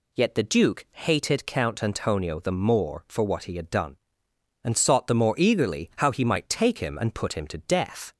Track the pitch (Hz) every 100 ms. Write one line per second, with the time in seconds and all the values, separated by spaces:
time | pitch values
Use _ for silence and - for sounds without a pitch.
0 | _ - 117 - 110 240 170 - - -
1 | - 156 - 143 - 143 117 107 107 101
2 | - 101 90 78 92 92 104 113 80 71
3 | _ - 104 87 - 87 82 104 78 67
4 | _ _ _ _ _ _ 123 113 - 131
5 | - 117 113 - 190 220 113 73 85 -
6 | 143 135 120 95 - - 233 - 78 73
7 | 113 - 90 - 76 78 - 180 110 -
8 | -